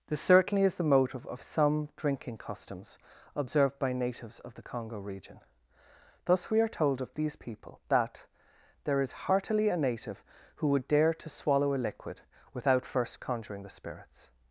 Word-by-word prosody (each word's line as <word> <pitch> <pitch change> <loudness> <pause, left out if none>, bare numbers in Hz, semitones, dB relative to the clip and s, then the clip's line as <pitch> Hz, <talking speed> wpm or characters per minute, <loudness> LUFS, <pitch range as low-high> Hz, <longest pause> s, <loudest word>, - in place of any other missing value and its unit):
This 150 -1 +4
certainly 190 +2 +7
is 195 -2 +4
the 175 - -2
motive 135 -4 +3
of 125 - -9
some 150 -1 +2
drinking 135 -5 -3
customs - - -7 0.4
observed 140 -1 +1
by 130 -2 0
natives 125 -2 -4
of 120 -1 -15
the - - -14
Congo 115 -3 -8
region. 95 -1 -11 0.9
Thus 180 +2 +3
we 220 +1 +4
are 225 - +2
told 140 - 0
of 130 - -7
these 155 0 -2
people 115 -3 -13
that - - +1 0.6
"there 140 -2 +1
is 135 -2 -3
heartily 215 +3 +2
a 180 - 0
native 125 -7 -2 0.3
who 150 - -1
would 140 -2 +1
dare 155 +2 +4
to 160 - -9
swallow 140 -1 +1
a - - -1
liquid 125 - -6 0.3
without 130 0 +2
first 125 -2 0
conjuring 110 -5 -6
the 100 - -13
spirits. - - -8
140 Hz, 170 wpm, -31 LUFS, 125-155 Hz, 0.9 s, certainly